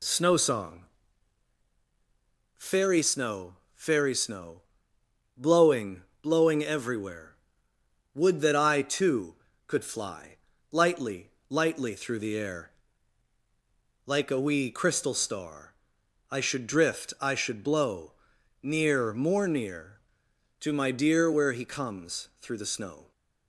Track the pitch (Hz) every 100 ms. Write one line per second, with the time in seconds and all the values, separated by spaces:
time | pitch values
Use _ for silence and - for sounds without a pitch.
0 | - - 175 170 - 117 87 85 - _
1 | _ _ _ _ _ _ _ _ _ _
2 | _ _ _ _ _ _ - 190 190 175
3 | 139 - 120 101 90 92 _ _ - 151
4 | 143 123 - 101 85 85 _ _ _ _
5 | _ _ _ - 139 170 160 127 101 90
6 | - _ 156 165 160 151 151 151 120 120
7 | 95 85 80 _ _ _ _ _ _ _
8 | _ 139 185 165 151 143 151 147 139 -
9 | 190 123 85 - _ _ - 139 - 113
10 | 101 80 76 - _ _ _ 160 170 175
11 | 120 90 87 _ _ 143 160 156 123 98
12 | - 117 107 107 101 87 82 _ _ _
13 | _ _ _ _ _ _ _ _ _ _
14 | - 143 139 131 143 147 127 - 180 147
15 | 139 110 - 101 85 76 73 _ _ _
16 | _ _ _ 135 - 135 110 143 151 -
17 | - - 139 135 - 110 107 151 135 92
18 | 78 _ _ _ _ _ 135 156 156 139
19 | 117 107 151 202 196 147 104 87 85 -
20 | _ _ _ _ _ _ 156 147 135 127
21 | 147 165 165 151 143 120 123 - 127 98
22 | 85 - - _ - 113 101 - 98 76
23 | - _ _ _